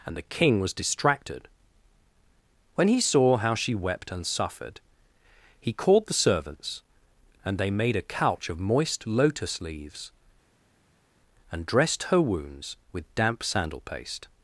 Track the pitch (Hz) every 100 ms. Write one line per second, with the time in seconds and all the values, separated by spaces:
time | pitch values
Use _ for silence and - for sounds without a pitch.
0 | - - - - 165 107 92 - - -
1 | 147 139 - 65 - _ _ _ _ _
2 | _ _ _ _ _ _ _ - 190 247
3 | - 147 127 123 113 113 - 107 90 -
4 | - 92 85 - 92 - 57 - _ _
5 | _ _ _ _ _ _ - - - 202
6 | 214 - - 90 76 78 - - _ _
7 | _ _ _ _ 98 98 95 101 117 104
8 | - - 143 90 - 82 95 127 156 -
9 | 113 110 151 - 95 - 82 78 76 -
10 | - _ _ _ _ _ _ _ _ _
11 | _ _ _ _ _ 85 82 117 156 -
12 | - 185 143 87 71 69 - - _ 90
13 | 80 - 113 117 - 104 80 73 - 65
14 | - - - _